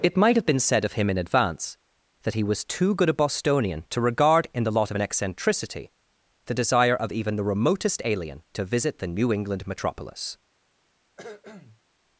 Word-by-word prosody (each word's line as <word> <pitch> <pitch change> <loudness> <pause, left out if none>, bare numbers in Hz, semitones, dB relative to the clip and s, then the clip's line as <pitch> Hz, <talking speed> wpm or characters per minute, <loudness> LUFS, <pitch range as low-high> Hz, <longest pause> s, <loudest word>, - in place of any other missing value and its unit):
It 175 +1 +2
might 220 +5 +6
have 230 -5 +2
been 145 -4 +4
said 115 -3 +3
of 105 - -2
him 105 -3 +1
in 95 - -1
advance 90 - 0 0.5
that - - -2
he 110 - -1
was 105 0 -1
too 190 +3 0
good 180 -4 +3
a - - +3
Bostonian 140 - 0
to 120 - -1
regard 150 +7 +4
in 120 -2 -2
the 110 - 0
lot 110 -1 +1
of 105 - -4
an 100 - -1
eccentricity 100 -2 -2 0.5
the - - -4
desire 125 0 +4
of 115 -3 -4
even 110 -1 -3
the 105 - -2
remotest 115 - +1
alien 85 -9 -4
to 100 - -4
visit 120 +9 -2
the 95 - -5
New 110 +7 0
England 100 -2 -4
metropolis. - - -6
115 Hz, 180 wpm, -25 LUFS, 100-145 Hz, 0.5 s, might